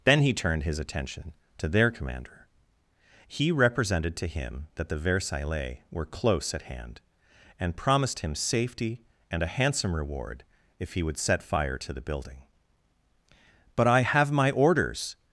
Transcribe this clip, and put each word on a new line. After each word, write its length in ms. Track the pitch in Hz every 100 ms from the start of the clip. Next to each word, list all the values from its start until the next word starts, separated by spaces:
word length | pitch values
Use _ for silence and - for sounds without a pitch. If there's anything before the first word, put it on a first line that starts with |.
Then 180 | - 147
he 120 | 143
turned 300 | 107 90 80
his 160 | 76 78
attention 540 | - 78 67 - 73 - _ -
to 100 | 80
their 240 | 101 117
commander. 560 | 117 69 62 - - _ _ _ _ _ _ _ _ _
He 240 | - 151
represented 640 | 156 120 120 98 87 85 82
to 100 | 87
him 400 | 80 62 62 73
that 140 | - 80
the 80 | 76
Versaillais 840 | 85 92 - 71 73 78 64 60 _
were 160 | 85
close 480 | 76 - 120 90 -
at 100 | 76
hand, 380 | - 64 58 57 _ _ _ _ - _
and 180 | 90 85
promised 420 | - 139 135 -
him 160 | 80
safety 680 | 73 - 120 120 - 113 120 _ _ _
and 140 | 85
a 40 | 82
handsome 480 | - 131 139 101
reward 480 | 82 71 69 55 58 - _ _ _
if 140 | 90
he 100 | 92
would 140 | 80 73
set 260 | - 90
fire 340 | - 82 71 65
to 160 | -
the 80 | 67
building. 420 | 69 73 67 65 - _ _ _ _ _ _ _ _ _ _ _ _
"But 120 | - 117
I 140 | 123
have 300 | 123 147 147
my 200 | 143 135
orders!" 680 | 127 147 160 67 57 - - _